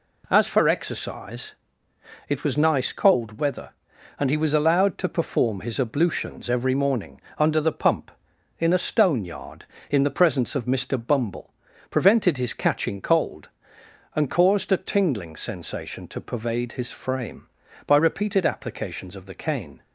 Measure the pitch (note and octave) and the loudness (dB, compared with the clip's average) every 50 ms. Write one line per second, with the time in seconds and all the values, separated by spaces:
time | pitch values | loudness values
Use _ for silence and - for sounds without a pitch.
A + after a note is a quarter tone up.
0 | _ _ _ _ - _ D#3+ G#3 G#3 - - G3+ D#3+ D3+ F3 - - - A#2 - | _ _ _ _ -4 _ 2 4 4 4 2 2 4 2 0 0 -4 -8 -8 -6
1 | - - - - - G2+ A2+ B2+ - - - _ _ _ _ _ _ _ _ _ | -6 -8 -8 -10 -10 -12 -12 -12 -12 -14 -18 _ _ _ _ _ _ _ _ _
2 | _ - - - - _ C#3+ - - D3 A#2 D3 D3+ D#3+ D#3 C3+ B2 - - - | _ -20 -20 -20 -4 _ -4 0 0 0 2 2 2 2 2 2 -2 -4 -6 4
3 | - G3 F3+ B2 A#2 G#2+ G#2+ A2+ D3 C#3+ B2+ - C#2 - _ _ _ _ _ - | 4 4 4 4 0 -6 -6 -4 -4 -2 -2 -4 -12 -14 _ _ _ _ _ -20
4 | - - - - D3 B2+ D3+ D3+ D#3 D3+ C#3+ D3+ D3+ D#3+ E3+ F3+ G3 G3+ - - | -20 -20 -6 -2 0 0 2 2 2 2 2 4 4 4 4 4 2 0 0 -2
5 | - - - - D#3+ - - D#3 C3 A2+ G#2 F#2+ E2 A#2 A2 - B2+ A2+ - C#3 | -6 -2 -2 -2 -4 0 2 2 2 2 0 -4 -6 -4 -2 -2 -2 -2 2 0
6 | E3 E3+ - - - D#2 C2+ - - A#2 A#2+ B2 B2 C3 C3 C#3 C#3 C#3 C3+ A2+ | 2 2 0 -4 -8 -8 -10 -8 -4 -2 -2 0 0 0 0 2 0 0 0 -2
7 | F2 D2 C#2 - _ - - - D3+ D#3+ D3 D#3 D3 D#3 D3 _ - F3+ A2+ D#2 | -4 -8 -14 -20 _ -20 -2 0 0 2 2 2 0 0 -4 _ 2 2 2 2
8 | - - - _ _ _ _ _ _ _ _ _ E3 E3 F3 F3+ - - - - | -6 -16 -20 _ _ _ _ _ _ _ _ _ 0 2 2 2 0 -2 2 4
9 | G#3 F#3 D3+ A2+ F#2 F2 D#2 C#2 C2 C#2+ D2+ E2+ - _ - - - - - C#3+ | 4 4 4 0 -2 -6 -8 -10 -10 -12 -14 -16 -20 _ -20 -20 -6 0 2 2
10 | C#3 C#3+ - - F3+ D#3+ B2+ C3+ A#2+ - - C3+ A2+ B2 C3 B2+ - _ C3+ A#2+ | 2 0 2 2 2 4 4 0 -2 0 -2 -2 0 0 -2 -2 0 _ -4 -4
11 | A#2 - D3 C3+ B2 G2+ E2+ E2+ - _ _ _ _ _ _ - - _ - D3+ | 0 0 0 0 0 -2 -6 -10 -12 _ _ _ _ _ _ -20 -20 _ -2 4
12 | C3+ F#3+ A#3 A3+ - F#3 D3 B2 B2 A#2 - - - E3+ - - - - G2+ G2 | 4 6 4 6 2 2 2 2 -4 -4 -4 -2 -2 -2 0 0 -4 -6 -6 -6
13 | - - E3 E3 A#2 - - D#2 - - _ _ _ _ - - - - - _ | 0 2 2 2 2 -4 -8 -14 -18 -20 _ _ _ _ -20 -20 -20 -20 -20 _
14 | _ _ _ D#3 D3+ C3 - - F3+ F#3 G#3 G3 - - F#3+ - - - - G3+ | _ _ _ -2 -2 0 2 4 4 4 4 2 2 0 -2 -2 -2 -2 0 2
15 | G3 E3+ B2+ G#2 F2 E2 D#2+ - - - G2+ F2+ E2+ - - F2 E2 - - F#2 | 2 2 0 -2 -6 -8 -10 -8 -6 -6 -6 -6 -8 -6 -6 -6 -6 -8 -10 -10
16 | F#2 F2 - B2 - - B2 A2 A2 A#2 A#2 A#2+ B2 A#2 - - A#2+ - - - | -10 -8 -8 -10 -6 -6 -6 -4 -2 -2 -2 -2 -4 -4 -6 -6 -6 -6 -8 -6
17 | - - C3 C3 B2 E2+ C#2 - - _ _ _ _ _ - - - - C#3 D3 | -4 -4 -4 -2 -4 -8 -10 -14 -18 _ _ _ _ _ -20 -20 2 4 4 4
18 | D#3+ D#3+ - - G#3 G#3 - G3 E3 C#3+ - - - A#2 - - A2+ F#2 F2 - | 4 2 0 0 -4 0 0 2 2 2 -2 -2 -8 -10 -6 -6 -6 -6 -6 -10
19 | - F#2 F#2+ G2 F#2 G2 E2+ - - D#3 D3+ B2 F2+ D2 C#2 - _ _ | -12 -10 -12 -12 -12 -12 -14 -6 -4 -2 -2 -2 -4 -10 -14 -18 _ _